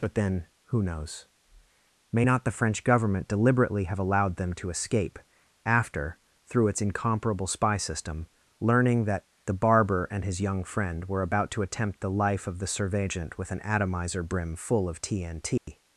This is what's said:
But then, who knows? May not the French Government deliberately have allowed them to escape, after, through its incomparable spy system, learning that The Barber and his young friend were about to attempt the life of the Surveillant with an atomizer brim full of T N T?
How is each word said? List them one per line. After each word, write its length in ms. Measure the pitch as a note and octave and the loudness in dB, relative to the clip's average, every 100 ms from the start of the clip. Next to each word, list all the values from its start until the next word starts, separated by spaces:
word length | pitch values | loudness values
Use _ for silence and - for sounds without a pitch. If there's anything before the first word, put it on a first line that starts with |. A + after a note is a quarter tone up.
But 140 | A2 | -2
then, 320 | - G2+ F#2 D#2+ _ | 0 0 0 -4 _
who 160 | _ A#2 | _ 0
knows? 460 | F#2+ E2 D2+ - - _ _ - _ _ _ _ _ | 0 -2 -8 -12 -18 _ _ -20 _ _ _ _ _
May 140 | A2+ | 2
not 220 | B2 B2+ | 4 4
the 80 | - | 0
French 320 | - A#2 G#2 | 0 0 2
Government 420 | - A#2+ A2 F#2+ - | 4 4 4 0 0
deliberately 560 | G#2 A#2 B2+ B2 G2+ | 2 4 4 2 0
have 160 | F2+ G2 | -2 -2
allowed 380 | F#2+ G2 G2 F2+ | 2 2 2 0
them 160 | F2+ | -4
to 140 | E2+ F#2 | -4 -6
escape, 500 | E2+ - A2+ F2 - _ _ _ _ | -6 -2 0 0 -6 _ _ _ _
after, 520 | A2 A#2 - D#2+ D2+ - _ _ _ | 2 2 2 -4 -6 -8 _ _ _
through 220 | B2 G#2+ | 2 2
its 120 | G2+ | 2
incomparable 680 | G#2 - A#2 A2 A#2 G2 F#2+ | -2 -2 -2 0 -2 -2 -4
spy 280 | - G#2+ | 0 0
system, 520 | G#2 - D#2+ - D#2 E2 _ _ _ | 0 -4 -8 -8 -8 -10 _ _ _
learning 440 | A2 A#2+ B2 A#2+ | 2 4 4 4
that 200 | G#2+ F#2+ _ _ | 2 -2 _ _
The 80 | - | -6
Barber 520 | F#2+ A2+ A2+ G2+ F#2 | 0 6 6 6 2
and 180 | F2 G2+ | 0 -4
his 180 | F#2+ F2+ | -4 -2
young 220 | G2 F#2+ | -2 -2
friend 420 | F2+ - F#2+ E2 | -4 -4 -2 -4
were 160 | F2+ F#2+ | -4 -2
about 300 | F#2 G#2 F#2+ | 0 0 0
to 120 | - | -2
attempt 360 | F#2+ - G#2+ - | -4 -2 -4 -4
the 120 | G2 | -2
life 360 | G2+ G2+ G2+ - | 2 2 0 -4
of 120 | F2+ | -6
the 60 | |
Surveillant 720 | F#2+ - G2+ G2+ F#2+ F#2 D#2+ - | -6 -2 -2 0 -2 -4 -6 -8
with 140 | F#2 | -8
an 80 | F#2 | -6
atomizer 640 | G#2 G#2+ F#2+ F2 F2 F#2+ | -2 0 0 0 -2 -4
brim 320 | E2 F#2+ E2 | -2 -4 -4
full 320 | D#2+ - A#2 F2+ | -8 0 0 0
of 160 | D#2 | -4
T 220 | - G#2 | -4 -4
N 160 | E2+ E2 | -4 -8
T? 380 | - B2+ - - _ | -4 -4 -4 -18 _